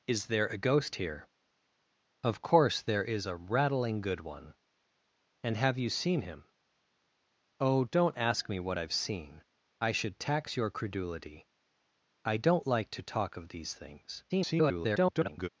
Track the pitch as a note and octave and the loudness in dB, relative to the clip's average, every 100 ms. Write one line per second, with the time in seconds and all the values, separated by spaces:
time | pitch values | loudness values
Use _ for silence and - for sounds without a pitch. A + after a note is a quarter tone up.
0 | - A2+ - A2 G#2 G#2 B2 C#3+ - - | 0 -2 2 2 2 2 4 4 2 -4
1 | F2 D2+ - _ _ _ _ _ _ _ | -4 -6 -14 _ _ _ _ _ _ _
2 | _ _ B2 G#2+ - E3 C#3 - - G#2 | _ _ -2 -2 4 6 6 2 -2 -2
3 | A2+ A2 F#2+ F2 F2 A#2+ C#3+ C3+ A#2+ G#2+ | 0 -2 -4 -8 0 2 2 2 0 0
4 | G2 F2 D#2+ D2 D2 - _ _ _ _ | 0 -2 -4 -12 -16 -20 _ _ _ _
5 | _ _ _ _ A#2 A2 C3 B2+ A#2+ - | _ _ _ _ -4 2 2 2 -2 -2
6 | F3+ F3 E2+ D2 - _ _ _ _ _ | 0 0 -2 -10 -16 _ _ _ _ _
7 | _ _ _ _ _ _ C3+ C3+ B2 F3 | _ _ _ _ _ _ 2 4 2 2
8 | F3 B2 A#2 A#2+ - F#2+ F2+ F2+ E2 - | 2 2 0 0 -2 -4 -2 -2 -2 -4
9 | - G2 D2 D#2 _ _ _ _ A2+ - | -2 -6 -8 -18 _ _ _ _ -2 0
10 | A2 - - D3 - - A2 - G#2+ F#2+ | -4 -6 -2 -2 -2 -4 -2 -2 -4 -4
11 | F2+ E2 D#2 D#2 _ _ _ _ _ _ | -4 -6 -10 -18 _ _ _ _ _ _
12 | _ _ A2+ A2 D#3+ F3 C3+ A#2+ G#2+ - | _ _ -2 2 4 2 2 0 0 -10
13 | - A2+ G2 - E2+ E2+ D#2 - C#2+ D2 | -4 -2 -2 -4 -12 -10 -10 -12 -14 -16
14 | - - _ F#3+ F3+ E3 D#3 F2 E2 G#2 | -16 -16 _ -2 0 4 4 2 0 4
15 | F#3 - E3 D2+ F2+ _ | 2 2 -2 -4 -8 _